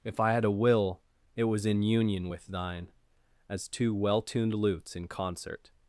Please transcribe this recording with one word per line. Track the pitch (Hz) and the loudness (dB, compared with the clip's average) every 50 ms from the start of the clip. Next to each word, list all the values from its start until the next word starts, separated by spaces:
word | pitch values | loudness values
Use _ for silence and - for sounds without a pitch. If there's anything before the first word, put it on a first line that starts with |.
| _ | _
If | 110 98 - | -6 -2 0
I | 110 110 113 | 2 2 4
had | 117 110 | 4 2
a | 104 | 2
will, | 101 101 117 120 120 110 101 92 92 - _ _ _ _ _ _ _ | 2 4 4 4 4 4 2 0 -2 -8 _ _ _ _ _ _ _
it | 113 117 | 0 0
was | 113 110 104 98 | 2 2 0 2
in | 110 104 104 104 | 0 2 2 2
union | 107 113 113 113 107 98 92 90 | 4 4 4 2 2 0 -2 -4
with | 90 87 85 - | -6 -8 -10 -10
thine, | - 95 90 90 90 90 87 87 - _ _ _ _ _ _ _ _ _ _ _ | -8 -6 -6 -4 -4 -6 -8 -10 -14 _ _ _ _ _ _ _ _ _ _ _
as | - 101 92 - | -8 -8 -8 -8
two | - - - 120 113 107 | -10 -4 -2 0 0 0
well | 101 101 101 101 107 | 0 2 2 2 2
tuned | - - - 120 113 110 107 | 0 -2 -2 0 0 0 0
lutes | 104 104 104 95 80 - - - | 2 0 0 0 -2 -8 -12 -12
in | 87 87 | -12 -10
concert. | 85 - - 95 92 87 - - - - - _ - _ _ _ | -10 -6 -6 -4 -4 -6 -8 -10 -12 -12 -14 _ -20 _ _ _